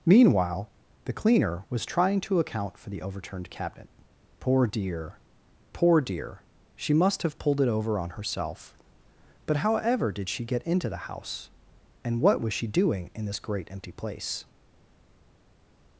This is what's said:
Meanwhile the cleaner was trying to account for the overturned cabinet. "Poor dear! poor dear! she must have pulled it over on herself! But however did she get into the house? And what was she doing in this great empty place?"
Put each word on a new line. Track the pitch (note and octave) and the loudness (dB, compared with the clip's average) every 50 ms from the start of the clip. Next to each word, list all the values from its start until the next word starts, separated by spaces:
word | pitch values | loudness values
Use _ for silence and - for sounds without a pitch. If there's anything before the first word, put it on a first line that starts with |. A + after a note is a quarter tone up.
| _ | _
Meanwhile | D#3+ F#3 A#3+ B3+ F3 A2 F#2+ F2+ F2 F2 F#2 G#2+ - _ _ _ _ _ _ _ | 8 8 10 10 8 6 4 2 0 -2 -6 -6 -8 _ _ _ _ _ _ _
the | - B2+ | -8 -8
cleaner | - - G#3+ A#3+ G3 A2+ F2 E2+ F#2 G2+ _ | 0 2 4 4 4 4 2 0 -4 -6 _
was | C3 A2+ - | -4 -4 -4
trying | - - F3 F3+ F#3+ G3+ G3 | -2 0 0 2 2 2 -2
to | - - G3 F3 | -2 0 0 0
account | D#3+ - - A2 G2+ G2 - | 0 0 -2 -4 -4 -4 -8
for | - - G#2 | -12 -12 -10
the | G2+ E2 | -8 -6
overturned | - G2 F#2+ G2 - - - F#2 F2+ - | -6 -6 -8 -8 -10 -10 -8 -8 -10 -10
cabinet. | - - F#2 E2 - - - - _ - - _ _ _ _ _ - _ | -8 -6 -6 -6 -6 -10 -20 -20 _ -20 -20 _ _ _ _ _ -20 _
"Poor | - B2+ C3 C3 B2+ | -2 2 4 4 2
dear! | G#2+ - A2+ G2 F#2 F2 E2 D#2+ D#2 - - _ _ _ _ _ _ _ _ _ _ | 2 0 -4 -4 -2 -4 -4 -6 -10 -12 -18 _ _ _ _ _ _ _ _ _ _
poor | - - E3+ F3 E3+ D#3 | -2 2 4 6 6 4
dear! | C3 G#2 F#2+ D#2 B1 A1+ - - _ _ _ _ _ _ _ | 4 0 -4 -6 -6 -8 -12 -16 _ _ _ _ _ _ _
she | - - - D3 | -10 -2 2 2
must | D#3 F3 G3 - - | 4 4 2 0 0
have | - D#3 - | -4 -4 -4
pulled | _ - D3 C#3+ C#3 | _ 0 0 2 2
it | C#3 | 2
over | B2 A2 A2 G#2+ A2+ G#2+ | 2 2 0 0 0 -2
on | F#2+ F2 F2+ | -2 -2 -4
herself! | - - G2+ - - G2 E2+ D#2 E2 - - - - _ _ _ _ _ _ - _ _ - - _ _ _ | -8 -8 -8 -6 -4 -4 -4 -6 -6 -10 -16 -20 -20 _ _ _ _ _ _ -20 _ _ -20 -20 _ _ _
But | - D3+ | -2 -2
however | C#3+ D#3+ G#3+ A3+ - - A#3 B3+ A#3 D3+ G#2+ | 0 2 0 0 2 0 0 0 0 0 -2
did | F2+ G#2 G2 | -2 -4 -6
she | - - - A#2 | -6 -6 -8 -4
get | A#2 - B2 - | -2 -4 -2 0
into | E3 F3 F#3 - G#2+ | 0 0 0 0 -2
the | F2+ F#2 - | -6 -6 -8
house? | - - - - - - - - - - - _ - - - _ _ _ _ _ | -10 -10 -10 -10 -12 -12 -12 -14 -18 -20 -20 _ -20 -20 -20 _ _ _ _ _
And | A#2+ A#2 A#2 | -2 0 4
what | C3 G3 - - | 4 4 4 4
was | - A2 | -2 -4
she | - - A#2+ | -4 -4 -6
doing | G#2+ G#2 F3 G3+ E3+ G#2+ F#2+ F2 F2+ - | -2 0 0 2 2 0 -2 -6 -8 -8
in | A2 A2 | -8 -6
this | G2+ G2+ - | -6 -6 -8
great | - - G#2 G2 F2+ - | -6 -4 -6 -6 -6 -8
empty | G2 F#2+ - A2+ | -12 -12 -12 -12
place?" | G#2+ - - A2 F#2 - - - - - - _ _ _ _ _ _ _ _ _ _ _ _ _ _ _ _ _ _ _ _ _ _ _ _ _ _ _ _ _ _ | -10 -8 -8 -8 -8 -8 -10 -10 -10 -10 -12 _ _ _ _ _ _ _ _ _ _ _ _ _ _ _ _ _ _ _ _ _ _ _ _ _ _ _ _ _ _